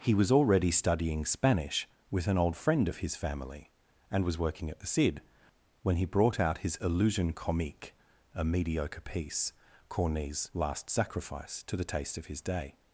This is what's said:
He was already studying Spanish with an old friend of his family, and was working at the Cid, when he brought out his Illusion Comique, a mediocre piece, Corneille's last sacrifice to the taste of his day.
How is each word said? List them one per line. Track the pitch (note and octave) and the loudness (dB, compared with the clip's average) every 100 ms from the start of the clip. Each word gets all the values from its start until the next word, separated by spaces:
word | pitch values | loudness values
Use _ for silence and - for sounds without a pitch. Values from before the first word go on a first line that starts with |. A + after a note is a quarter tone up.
He | - | 4
was | G#2 F#2+ | 4 6
already | C3+ C3+ F#2+ F2 | 6 8 6 4
studying | - F2 E2+ E2 D#2 | 2 2 2 0 -2
Spanish | D2+ - C3+ G2 C#2+ - - _ _ | -2 0 2 2 0 -6 -6 _ _
with | G2 F2 | -2 2
an | |
old | F#2+ F2 E2 | 2 2 2
friend | - D#3+ F2 | 0 2 0
of | - | -2
his | D#2+ | -6
family, | - D2+ C#2+ C2 D2 - _ _ _ _ | -4 -6 -6 -8 -12 -18 _ _ _ _
and | G2+ | 0
was | F2+ E2 | 0 0
working | E2 - D#2 | -2 -2 -8
at | - | -8
the | - | -4
Cid, | - B2+ D2 - _ _ _ _ _ | 2 2 0 -14 _ _ _ _ _
when | G2 F2 | 0 0
he | |
brought | F2+ G2 A#2 - | 2 4 4 4
out | E2+ E2 | 0 0
his | F#2 - | -4 -2
Illusion | F#2 E2+ G#2+ G2+ E2+ | 0 2 2 2 -2
Comique, | D#2+ - E2+ D#2 - - _ _ _ _ | -2 -2 -2 -2 -8 -20 _ _ _ _
a | - | -4
mediocre | D#2+ F2 E2+ D#2+ D2 - | 0 0 0 -2 -4 -8
piece, | - F2+ D2+ - - _ _ - _ | -8 -8 -6 -6 -6 _ _ -20 _
Corneille's | - E2+ D#2 C#2+ C#2+ - | -2 0 0 -4 -6 -8
last | F2 D2+ C#2 - | -4 -4 -4 -4
sacrifice | - G#2 - - C#2 - - | -2 -2 -4 -8 -12 -12 -14
to | - F2+ | -8 -6
the | |
taste | E2+ D#2 C#2+ - | -4 -4 -6 -10
of | - | -10
his | D2+ | -8
day. | - F2+ C#2+ _ _ | -6 -6 -6 _ _